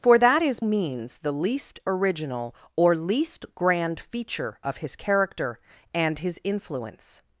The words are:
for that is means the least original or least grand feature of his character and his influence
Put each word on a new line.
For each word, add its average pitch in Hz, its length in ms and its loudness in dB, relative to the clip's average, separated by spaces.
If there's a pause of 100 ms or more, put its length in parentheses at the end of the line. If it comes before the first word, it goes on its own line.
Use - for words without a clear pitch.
for 240 160 8
that 247 240 6
is 294 220 2
means 156 540 -2
the 147 160 -2
least 208 520 -2
original 156 680 -2 (220)
or 170 180 6
least 202 580 -2
grand 170 460 0
feature - 640 -8
of 135 140 -6
his - 180 -4
character 185 640 -2 (340)
and 160 260 0
his 170 260 -4
influence 147 760 -6 (200)